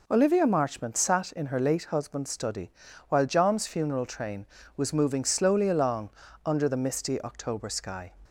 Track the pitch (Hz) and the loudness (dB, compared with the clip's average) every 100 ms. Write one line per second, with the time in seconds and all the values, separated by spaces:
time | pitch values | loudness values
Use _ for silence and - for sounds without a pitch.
0 | _ 226 294 359 294 180 139 - 117 - | _ 4 6 4 4 2 0 -4 -6 -2
1 | - 185 180 - 139 131 135 165 - 156 | 0 0 -2 -8 -4 0 2 0 0 -4
2 | 147 143 135 - 117 107 87 _ - - | -4 -8 -8 -6 -6 -6 -12 _ -20 -20
3 | - 147 139 170 185 214 - 170 151 135 | 0 2 4 4 4 2 -4 -4 -2 -2
4 | 123 - 110 101 104 - - - 139 151 | -4 -6 -8 -8 -14 -20 -16 -4 -2 2
5 | 147 135 131 - 185 208 196 165 131 113 | 2 2 -2 2 2 4 2 2 2 0
6 | 104 - - - - 151 147 131 131 - | -8 -16 -20 -8 -2 2 2 2 -2 -4
7 | - 131 117 - - 113 104 - - 95 | -4 -4 -6 -8 -6 -6 -6 -8 -8 -10
8 | 87 - - | -12 -20 -20